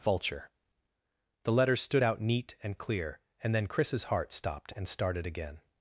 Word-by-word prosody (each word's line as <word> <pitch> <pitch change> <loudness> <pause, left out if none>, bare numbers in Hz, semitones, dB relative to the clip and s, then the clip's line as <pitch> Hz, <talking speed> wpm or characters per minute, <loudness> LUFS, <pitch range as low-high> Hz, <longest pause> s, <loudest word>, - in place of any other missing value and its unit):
Vulture. - - 0 0.9
The 115 - +1
letters 130 0 +5
stood 140 -2 +4
out 115 -3 +3
neat 120 +2 -1
and 100 -2 -6
clear - - -4 0.2
and 115 0 0
then 105 -2 +1
Chris's 90 - +2
heart - - -1
stopped - - -2
and 95 -2 -2
started 90 -1 +1
again. 80 -3 -8
110 Hz, 165 wpm, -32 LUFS, 90-120 Hz, 0.9 s, letters